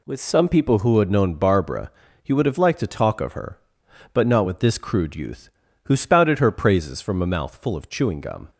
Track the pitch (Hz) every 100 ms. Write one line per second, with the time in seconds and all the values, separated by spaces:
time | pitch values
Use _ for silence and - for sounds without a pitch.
0 | - 139 - 170 175 165 143 110 117 113
1 | 95 101 92 76 95 98 71 55 52 _
2 | _ _ - 139 143 131 180 165 104 -
3 | 110 - 62 - - - _ _ _ -
4 | - - 117 120 92 90 117 - - 104
5 | 80 78 64 - - _ _ _ - 135
6 | - 175 160 143 120 - 110 95 76 65
7 | - 92 90 87 67 - 131 80 - -
8 | 131 76 65 50 -